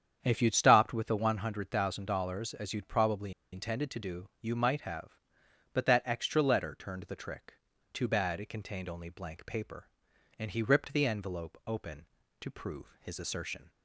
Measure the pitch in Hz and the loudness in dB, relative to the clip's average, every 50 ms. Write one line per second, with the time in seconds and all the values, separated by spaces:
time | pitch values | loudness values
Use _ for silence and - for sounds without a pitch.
0 | _ _ _ _ _ 127 117 - 120 113 - - - 135 120 107 110 - - 113 | _ _ _ _ _ 0 2 4 4 4 4 6 8 10 10 10 8 4 -2 -4
1 | 110 - 113 101 110 110 110 101 98 113 104 104 98 - - 107 98 98 - - | 0 0 0 2 2 2 2 2 -2 -4 -4 -4 -6 -2 0 0 0 0 -2 -4
2 | 98 98 101 95 92 92 90 101 113 - - - 107 - - 104 95 _ - 117 | -4 -2 -2 0 0 -2 -4 -6 -6 -8 -6 -8 -6 -4 -4 -6 -6 _ 2 4
3 | 110 110 107 98 101 98 92 _ _ _ - 92 - 113 113 123 - - - - | 4 4 2 -2 -4 -10 -10 _ _ _ -12 -8 -6 -4 -4 -4 -4 -4 -6 -6
4 | 101 95 87 87 95 - _ _ - 113 117 117 120 123 143 147 - 95 85 80 | -6 -4 -6 -6 -10 -12 _ _ -4 -4 0 2 2 2 0 0 -6 -6 -8 -8
5 | - - _ _ _ _ _ _ _ _ _ _ _ _ _ 147 - - 123 120 | -8 -12 _ _ _ _ _ _ _ _ _ _ _ _ _ 0 4 4 4 4
6 | - 127 120 - - - - 156 147 135 123 101 - 78 - _ - 101 92 95 | 4 0 -4 -4 -4 0 2 2 4 4 2 2 0 -4 -10 _ -10 -8 -8 -8
7 | 87 - 95 - - - 80 - _ - - _ _ _ _ _ _ _ - - | -8 -8 -10 -10 -8 -10 -10 -10 _ -20 -20 _ _ _ _ _ _ _ -4 -2
8 | 127 110 110 104 95 90 85 87 - _ - 110 - - 98 92 92 87 85 85 | 0 2 2 2 2 0 -2 -4 -6 _ -8 -10 -8 -8 -8 -6 -6 -6 -6 -8
9 | 85 85 87 - 92 80 80 - - - - 110 107 - - - - _ _ _ | -8 -10 -8 -8 -8 -8 -8 -10 -10 -6 -4 -4 -4 -6 -10 -16 -16 _ _ _
10 | _ _ _ _ _ _ _ - 110 107 92 113 110 104 135 147 - - - 147 | _ _ _ _ _ _ _ -8 -8 -4 -2 -2 4 4 4 4 4 0 -2 0
11 | 143 123 110 104 92 98 90 85 85 80 - - _ - 113 110 - - 78 78 | 0 2 0 -2 -4 -4 -4 -4 -6 -8 -10 -12 _ -6 -6 -4 -6 -8 -12 -12
12 | 82 _ _ _ _ _ _ _ - 135 - - - 95 78 67 - - - _ | -16 _ _ _ _ _ _ _ -10 -10 -10 -6 -8 -8 -8 -8 -12 -16 -20 _
13 | _ 101 87 - 85 - - 87 82 - - - - 82 _ _ | _ -12 -10 -8 -8 -6 -6 -6 -6 -6 -8 -10 -12 -20 _ _